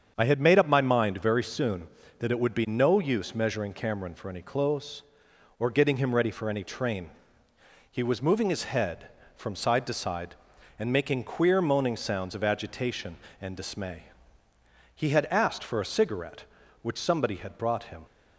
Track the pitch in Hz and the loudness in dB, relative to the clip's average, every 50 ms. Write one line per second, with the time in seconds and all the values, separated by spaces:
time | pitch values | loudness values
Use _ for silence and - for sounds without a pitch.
0 | _ _ _ - 113 127 147 135 143 160 185 196 180 147 147 139 135 131 127 120 | _ _ _ 0 4 4 4 6 6 6 8 6 6 6 4 4 6 4 4 4
1 | 110 104 92 92 - 113 113 123 117 - - - 147 117 98 87 82 - - - | 4 2 0 0 0 2 2 2 0 -2 -2 -2 0 0 -2 -4 -8 -14 -20 -20
2 | - - _ _ - 113 123 117 120 117 107 120 113 107 110 117 131 151 185 208 | -20 -20 _ _ -2 -2 0 2 0 0 2 0 0 0 2 2 4 4 4 2
3 | 170 139 127 101 92 - - 113 113 110 101 107 104 101 92 - - 110 107 101 | 2 0 -2 -2 -2 -4 -2 0 0 0 0 -2 -6 -6 -6 -4 -4 -4 -2 -4
4 | 95 87 82 - - 98 92 90 85 - - 135 143 143 147 139 135 - - - | -6 -8 -10 -10 -10 -10 -10 -10 -12 -8 -4 -2 0 0 -2 -4 -6 -12 -16 -18
5 | _ _ _ _ _ _ _ _ _ _ _ _ 117 120 110 139 147 143 139 123 | _ _ _ _ _ _ _ _ _ _ _ _ -2 2 4 4 4 4 4 2
6 | 135 127 120 120 117 113 98 - 110 107 104 104 95 - - - 127 120 110 95 | 0 2 2 2 2 2 -2 -2 -4 -2 -2 -4 -6 -8 -6 -4 -2 -2 -2 -2
7 | 87 80 - - _ _ _ _ _ _ _ _ _ - - - _ _ _ 123 | -6 -10 -16 -20 _ _ _ _ _ _ _ _ _ -20 -20 -20 _ _ _ -2
8 | 120 120 123 104 123 156 190 214 233 190 165 - - - 131 127 104 87 82 - | 0 0 0 0 2 2 2 2 2 0 0 -2 -4 -2 0 0 0 0 -4 -10
9 | - - - _ - - _ - - 113 98 - - 127 117 131 127 123 117 - | -14 -20 -20 _ -20 -20 _ -8 -6 -6 -6 0 2 2 2 2 0 -2 -6 -4
10 | - 101 87 87 87 85 - - _ _ - - - - - - 107 120 127 139 | -4 -4 -4 -4 -8 -10 -14 -20 _ _ -20 -20 -20 -20 -10 -6 -4 0 0 0
11 | 139 - 139 127 113 - - - 165 175 185 190 180 147 139 139 135 123 117 - | 2 0 -4 -4 -4 -8 -2 2 2 4 4 4 2 2 2 2 2 0 -2 -2
12 | - - 104 95 92 92 - 101 107 104 104 - 113 98 - - 131 123 - - | -4 -4 -2 -4 -4 -6 -4 -2 0 0 0 0 -4 -10 -6 -4 -4 -4 -4 -6
13 | - 90 85 - - - - _ 98 95 92 87 90 - - 107 98 92 85 76 | -10 -12 -14 -14 -18 -20 -18 _ -10 -10 -8 -8 -10 -10 -8 -8 -8 -8 -8 -12
14 | - - - _ - - _ _ _ _ _ _ _ _ _ _ _ _ _ - | -16 -20 -20 _ -20 -20 _ _ _ _ _ _ _ _ _ _ _ _ _ -4
15 | 156 147 143 156 143 - 170 208 226 165 - - - - 123 110 95 - - - | -2 2 2 2 2 2 0 2 2 0 -2 -6 -8 -4 -2 -2 -2 -2 0 0
16 | 220 156 107 90 85 82 - - - _ _ _ - _ _ _ - 117 - - | 0 0 0 -8 -8 -10 -14 -18 -20 _ _ _ -20 _ _ _ -6 -6 -6 -4
17 | - - 170 160 127 113 101 87 - 98 - - 113 117 117 104 - - 82 82 | -2 0 0 0 0 -2 -4 -6 -10 -14 -10 -4 -2 -2 -2 -4 -6 -12 -18 -18
18 | - _ _ _ _ _ _ | -18 _ _ _ _ _ _